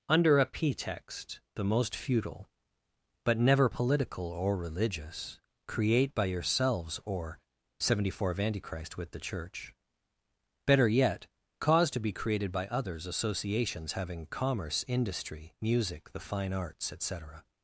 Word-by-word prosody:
Under 160 -3 +7
a 135 - +7
pretext 150 -2 -4
the 105 - -3
most 110 +3 +1
futile," 120 -4 -2 0.8
but 120 -1 +3
never 135 +2 +6
political 120 -8 0
or 90 +4 -1
religious, 85 -2 -4 0.2
create 120 +6 +3
by 105 -3 +2
yourselves, 90 0 0
or, 90 -6 -6 0.4
seventy 100 -2 +2
four 95 -4 -1
OF 100 - -6
ANTICHRIST 95 -6 -4
WITH 90 -1 -8
THE - - -9
CHURCH." - - -8 0.9
better 135 -4 +7
yet, 125 +2 +3 0.3
cause 160 +1 +5
to 125 - -3
be 110 -3 -2
created 105 -3 -1
by 95 +1 -3
others, 90 -9 -4
associations, 100 -3 -1
having 90 -4 -6
"commerce, 100 - -1
industry, 95 -10 -3
music, 110 -8 -1
the - - -8
fine 95 -2 -4
arts, 90 -4 -4
et - - -15
cetera. 80 -3 -5
100 Hz, 135 wpm, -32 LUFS, 90-120 Hz, 0.9 s, Under